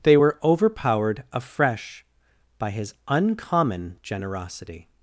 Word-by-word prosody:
They 150 -1 +9
were 145 +1 +5
overpowered 140 - +2
afresh 125 -1 -2 0.5
by 105 - -4
his 105 0 -8
uncommon 150 - 0
generosity. 90 -4 -9
115 Hz, 95 wpm, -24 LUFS, 95-150 Hz, 0.5 s, They